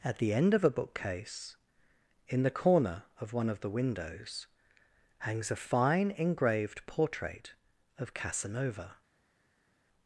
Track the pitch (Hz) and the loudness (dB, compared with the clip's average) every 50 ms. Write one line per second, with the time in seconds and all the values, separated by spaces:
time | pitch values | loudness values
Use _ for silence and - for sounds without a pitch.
0 | - 139 120 - 120 107 104 120 160 202 214 214 190 151 123 123 - - _ - | -4 -4 -2 0 0 2 4 4 6 6 6 6 4 4 2 2 -6 -6 _ -8
1 | - 101 90 90 104 - - - - - - _ _ _ _ _ _ _ _ _ | -6 -6 -6 -6 -8 -12 -14 -14 -14 -16 -18 _ _ _ _ _ _ _ _ _
2 | _ _ _ _ _ - 127 127 131 131 - - - 180 185 165 127 92 82 95 | _ _ _ _ _ -2 0 2 2 2 0 4 6 6 6 8 6 2 -2 -8
3 | - _ _ - 117 107 120 120 113 113 107 - - 104 98 120 127 131 110 92 | -14 _ _ -12 -10 -4 -2 0 0 0 -2 -2 -4 -4 -2 0 0 0 -2 -4
4 | 82 78 80 90 117 - - - - _ _ _ _ _ _ _ _ _ _ _ | -6 -8 -10 -12 -12 -12 -12 -12 -14 _ _ _ _ _ _ _ _ _ _ _
5 | _ _ _ _ - 110 110 113 107 - 110 - - - - 123 123 139 160 180 | _ _ _ _ -6 -4 -4 -4 -2 -4 -6 -6 -2 0 2 4 4 4 4 2
6 | 202 202 202 - 160 175 170 - 135 117 110 110 107 104 - - - - - - | 2 0 0 0 0 0 2 4 4 4 4 2 0 -2 -6 -12 -16 -8 0 0
7 | 156 143 - - - 80 85 - - - - _ _ _ _ _ _ _ _ - | 0 0 0 -6 -8 -8 -8 -10 -16 -20 -20 _ _ _ _ _ _ _ _ -10
8 | 127 - - - - 104 - - - 98 104 123 135 127 104 98 87 87 - _ | -10 -8 -6 -8 -6 -6 -6 -6 -6 -6 -4 -4 -4 -4 -4 -6 -12 -14 -16 _
9 | _ _ _ _ _ _ _ _ _ _ _ _ _ _ _ _ _ _ _ _ | _ _ _ _ _ _ _ _ _ _ _ _ _ _ _ _ _ _ _ _
10 | _ | _